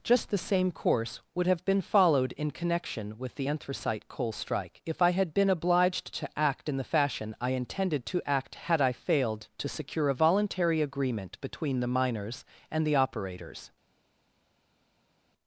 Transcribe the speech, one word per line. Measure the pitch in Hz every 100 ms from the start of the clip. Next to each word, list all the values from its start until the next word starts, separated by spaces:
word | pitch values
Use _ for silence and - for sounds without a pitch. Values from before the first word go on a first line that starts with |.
Just | - 240 -
the | 202
same | - 190 185
course | - 185 123 113 - _
would | 175
have | 175 175
been | - 196
followed | - 208 180 143 127
in | - 151
connection | - 170 170 - - 104 107
with | 127
the | - 139
Anthracite | 151 - 131 127 110 _
Coal | - 117
Strike | - - 110 87 - -
if | 156
I | 175
had | 180 180
been | 202 196
obliged | 175 175 175 180 - -
to | - - -
act | 151 131 -
in | 135
the |
fashion | 127 156 143 - 107 -
I | 127
intended | 131 123 - 190 151 -
to | 180 -
act | 139 - -
had | - 160
I | 131
failed | 123 - 151 120 110 - -
to | 135
secure | - 143 160 143
a |
voluntary | 131 160 196 208 - 170 160
agreement | 147 139 131 113 92 -
between | 131 - 151 127
the | 123
miners | 127 127 113 101 120 - - _
and | 156 156
the | 143
operators. | 131 117 95 90 82 - - _ _ _ _ _ _ _ _ _ _ _ _ _ _ _ _ _